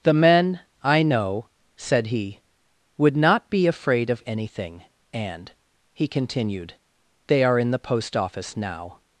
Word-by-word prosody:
"The 160 - +5
men, 170 +3 +5 0.2
I 145 +4 +4
know," 110 -7 -1 0.3
said 115 -2 0
he, 105 -3 -5 0.6
"would 150 -1 +4
not 160 +9 +4
be 190 -4 +3
afraid 125 -7 0
of 120 -1 -2
anything, 110 -6 -8 0.3
and," 95 -7 -8 0.4
he 155 - -2
continued, 110 - -4 0.5
"they 140 -3 +4
are 125 -1 +4
in 120 0 0
the 130 - 0
Post 120 -3 -3
Office 95 +1 -5
now." 90 -5 -9
120 Hz, 145 wpm, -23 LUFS, 105-150 Hz, 0.6 s, The